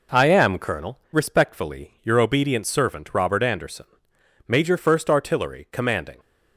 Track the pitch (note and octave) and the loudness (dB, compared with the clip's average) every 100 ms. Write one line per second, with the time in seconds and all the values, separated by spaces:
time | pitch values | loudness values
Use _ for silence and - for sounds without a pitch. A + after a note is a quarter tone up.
0 | _ B2+ C#3+ F#3+ A#2 F2+ - D#2 E2+ C3 | _ 4 6 6 4 0 -6 -8 -8 -14
1 | _ D#3 - - D3 - D#2+ C#2 C#2 _ | _ -4 0 0 0 -2 -8 -8 -16 _
2 | A2+ A#2+ A2+ C#3 C#3+ A#2+ G2 - A#2+ D2+ | 0 2 2 0 0 -2 -2 -2 -2 -4
3 | D2+ G2+ F2+ G2+ B2 F#2+ - - - _ | -6 -2 0 0 0 -4 -10 -16 -20 _
4 | _ _ _ _ - B2 E3 F3+ - D#3+ | _ _ _ _ -2 0 0 0 2 0
5 | - D3 - D3 D2 C2 - - B2 G#2 | 2 -2 0 -4 -4 -10 -12 -6 -4 -4
6 | D2+ C2+ _ _ _ | -6 -20 _ _ _